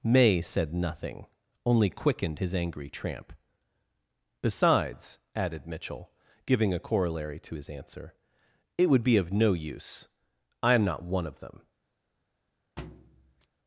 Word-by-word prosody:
May 115 -6 +6
said 85 -2 -2
nothing, 85 -2 -5 0.4
only 115 -4 +5
quickened 80 -3 -1
his 95 +2 -3
angry 85 -5 -4
tramp. - - -8 1.1
"Besides," - - +2 0.2
added - - -4
Mitchell, - - -9 0.3
giving 110 -7 +3
a - - -1
corollary 80 -5 -2
to - - -11
his 75 -1 -10
answer, 70 -2 -12 0.6
"it 180 -2 +4
would 130 -4 +6
be 120 -2 +5
of 95 -2 +1
no 105 0 +4
use. 80 -3 -7 0.5
I 125 +1 +6
am 110 -4 +5
not 90 -1 -2
one 90 -1 -2
of 70 - -12
them." - - -17
90 Hz, 125 wpm, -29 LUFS, 80-110 Hz, 1.1 s, May